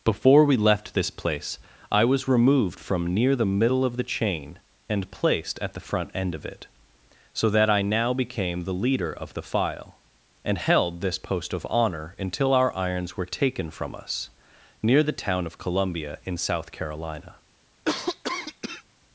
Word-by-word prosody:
Before 130 +7 +7
we 140 -3 +4
left 105 -1 +3
this - - +1
place, - - -4 0.3
I 105 +2 +6
was 135 +2 +2
removed 125 -6 +4
from 90 -2 -2
near 125 +7 +4
the 115 -3 +1
middle 115 +7 +3
of 120 -1 -2
the 125 - 0
chain, 90 - -3 0.3
and 100 -2 -2
placed 95 - 0
at - - -5
the - - -11
front - - -3
end 95 -2 -2
of 80 - -8
it; - - -10 0.7
so 110 - +2
that 110 +1 +5
I 105 -1 +4
now 110 +4 +2
became 110 -9 -2
the 95 - -4
leader 125 +8 0
of - - -11
the - - -5
file, - - -3 0.4
and - - 0
held 85 0 +2
this 95 -1 -1
post 90 -1 -4
of 90 - -4
honor 90 -8 0
until 100 +8 0
our 130 -1 +4
irons 90 -1 -3
were 90 - -4
taken 125 - -1
from - - -7
us, - - -5 0.5
near 130 +7 +6
the 150 - 0
town 90 -9 -2
of 85 - -10
Columbia 90 -5 -2
in 95 - -4
South 85 -1 -2
Carolina. 75 -1 -8
100 Hz, 170 wpm, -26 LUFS, 90-120 Hz, 0.7 s, Before